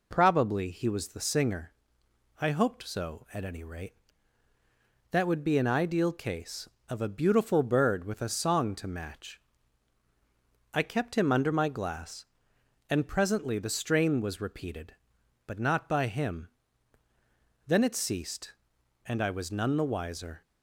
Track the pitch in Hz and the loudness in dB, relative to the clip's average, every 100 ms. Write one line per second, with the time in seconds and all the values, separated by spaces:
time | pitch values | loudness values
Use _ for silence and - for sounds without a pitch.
0 | _ - 180 170 110 101 92 87 120 101 | _ 6 6 6 2 2 -2 -2 -2 -2
1 | - 101 - 151 131 90 82 _ _ _ | -6 -6 -2 2 0 -2 -8 _ _ _
2 | _ _ _ _ 156 147 240 - - 101 | _ _ _ _ -2 2 0 0 -10 -6
3 | 85 78 - 104 95 85 82 82 95 _ | -6 -8 -12 -8 -8 -8 -10 -10 -12 _
4 | _ _ _ _ _ _ _ _ _ _ | _ _ _ _ _ _ _ _ _ _
5 | _ 170 180 165 151 147 123 127 170 170 | _ 0 2 0 2 4 4 2 2 2
6 | 170 170 120 85 85 - - _ - 117 | 0 0 -6 -6 -8 -14 -14 _ -10 -4
7 | 110 98 170 214 208 170 123 123 135 95 | -4 0 4 4 4 2 4 4 4 2
8 | 92 107 117 - 165 170 113 95 98 87 | -4 -6 -4 -2 0 2 0 -4 -6 -8
9 | 80 - - - _ _ _ _ _ _ | -8 -12 -18 -20 _ _ _ _ _ _
10 | _ _ _ _ _ _ _ - 160 226 | _ _ _ _ _ _ _ -2 0 -2
11 | 233 - 165 127 143 156 151 120 92 80 | 0 2 4 4 2 2 0 -2 -4 -6
12 | 82 - - _ _ _ _ _ _ 147 | -10 -16 -20 _ _ _ _ _ _ 0
13 | 143 - 196 214 135 107 107 - - 156 | 0 0 2 0 0 -2 -2 -6 2 2
14 | 160 139 104 92 101 - 90 78 82 - | 4 2 0 -4 -8 -6 -10 -10 -14 -20
15 | _ _ _ _ - 104 123 160 - 151 | _ _ _ _ -12 -4 0 -2 0 0
16 | 127 110 135 85 82 _ _ _ _ _ | 0 -2 -4 -4 -12 _ _ _ _ _
17 | _ _ _ _ _ _ - 175 247 240 | _ _ _ _ _ _ 2 4 4 0
18 | - 95 80 - - _ _ _ _ _ | -4 -4 -6 -12 -14 _ _ _ _ _
19 | - 117 104 95 87 104 117 147 151 104 | -6 -2 0 -2 -4 -2 0 0 0 -2
20 | 87 85 85 80 _ _ | -4 -8 -10 -14 _ _